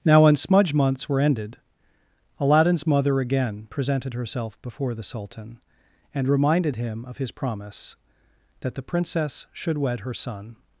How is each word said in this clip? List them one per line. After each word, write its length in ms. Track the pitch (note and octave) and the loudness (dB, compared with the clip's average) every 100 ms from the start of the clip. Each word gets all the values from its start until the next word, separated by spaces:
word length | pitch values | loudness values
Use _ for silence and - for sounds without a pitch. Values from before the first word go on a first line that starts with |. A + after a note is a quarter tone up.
Now 200 | D#3+ D#3 | 8 8
when 120 | D#3 | 8
smudge 380 | D3 - F#3+ F#3 | 6 4 4 4
months 340 | D3 C3+ C3 - | 2 2 0 -2
were 120 | C3+ | 2
ended, 380 | D3 A2+ G#2+ - _ _ _ _ _ _ _ _ | 2 2 -4 -12 _ _ _ _ _ _ _ _
Aladdin's 480 | C#3 D3+ E3 E3+ - | 4 4 4 2 2
mother 320 | C#3+ C#3 C3+ | 2 2 0
again 480 | B2 C3+ B2 G#2 G#2+ | 0 -2 -2 -6 -8
presented 440 | - C3 C3+ C3+ | -4 -2 -2 -4
herself 480 | A#2+ A#2+ B2+ A2+ - | -8 -6 -6 -8 -10
before 340 | B2 - C3+ | -16 -6 -6
the 80 | A2+ | -6
Sultan, 560 | G#2+ A2+ G2+ - A2 A#2 _ _ _ _ _ | -8 -10 -10 -12 -14 -18 _ _ _ _ _
and 140 | C#3+ C3 | -4 0
reminded 480 | C#3 C#3+ F3 D#3+ A2 | 2 4 2 0 -4
him 280 | A#2+ A2 | -6 -6
of 120 | B2 A#2+ | -10 -8
his 160 | B2+ | -8
promise, 640 | - C3+ G#2 G#2 - - - _ _ _ _ _ _ | -4 -6 -6 -10 -14 -16 -18 _ _ _ _ _ _
that 140 | C3 | -8
the 80 | B2+ | -8
Princess 640 | - E3+ F3 E3+ D3+ - - | -4 -4 -2 -4 -4 -8 -14
should 260 | - - D3+ | -8 -6 -2
wed 220 | C3+ A#2+ | -2 -4
her 140 | B2+ | -8
son. 420 | A#2+ - G2+ G#2+ A#2 _ _ | -8 -8 -10 -14 -18 _ _